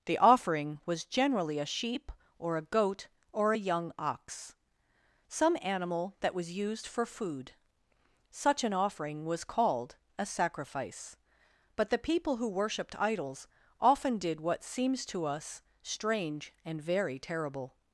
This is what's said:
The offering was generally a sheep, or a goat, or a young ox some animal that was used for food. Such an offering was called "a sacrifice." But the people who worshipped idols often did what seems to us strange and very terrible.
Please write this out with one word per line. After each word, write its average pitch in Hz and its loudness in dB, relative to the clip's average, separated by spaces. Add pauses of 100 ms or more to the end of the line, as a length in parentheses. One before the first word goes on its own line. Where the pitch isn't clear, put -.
The 170 0
offering 156 6
was 170 -2
generally 196 2
a 143 0
sheep, - -4 (280)
or 165 -2
a 160 -2
goat, 196 2 (240)
or 214 2
a 226 2
young 170 0
ox - -6 (760)
some 330 4
animal 180 -2
that 180 0
was 175 -4
used 202 -4
for 233 -2
food. 143 -8 (800)
Such 285 2
an 214 2
offering 160 0
was 165 0
called 147 2 (220)
"a 202 -2
sacrifice." - -4 (600)
But 214 0
the 240 2
people 311 0
who 233 -2
worshipped 202 -2
idols 180 -2 (320)
often 262 4
did 165 -2
what 165 0
seems 254 -2
to 175 -4
us 151 -4 (200)
strange 175 -4 (140)
and 160 -6
very 165 0
terrible. 139 -6 (180)